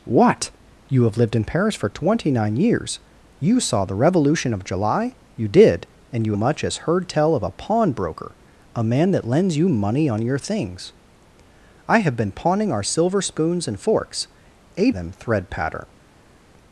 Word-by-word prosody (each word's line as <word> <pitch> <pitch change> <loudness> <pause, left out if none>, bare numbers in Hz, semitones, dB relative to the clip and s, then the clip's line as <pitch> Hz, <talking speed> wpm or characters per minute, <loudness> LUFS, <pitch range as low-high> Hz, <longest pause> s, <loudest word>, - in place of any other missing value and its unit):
What! - - +3 0.4
you 130 -3 +3
have 115 -1 +1
lived 120 -2 +2
in 115 - +1
Paris 195 - 0
for - - -3
twenty 185 0 0
nine 110 -4 0
years; - - +1 0.4
you 220 - +3
saw 160 - 0
the 95 - -7
Revolution 150 - +3
of 100 -5 -5
July, 105 - -2 0.2
you 110 - -4
did, 100 - +7 0.3
and 115 -2 -2
you 110 - -1
much 125 +10 -1
as - - -4
heard 175 +2 0
tell 155 +1 +2
of - - -2
a - - -3
pawnbroker 215 - -2 0.4
a 115 - -1
man 145 - +2
that 165 -10 0
lends 165 +6 +1
you 175 +5 +3
money 125 - +1
on 105 -2 -2
your 135 +4 -1
things? 155 - -6 1.0
I - - +6
have - - 0
been 115 -4 -2
pawning 180 - 0
our 100 -10 -3
silver 180 - +1
spoons 170 -1 -1
and 105 -5 -6
forks, - - -1 0.5
eight - - +3
them, 85 -2 -9
thread 100 -1 -3
pattern. - - -6
140 Hz, 175 wpm, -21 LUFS, 110-175 Hz, 1.0 s, did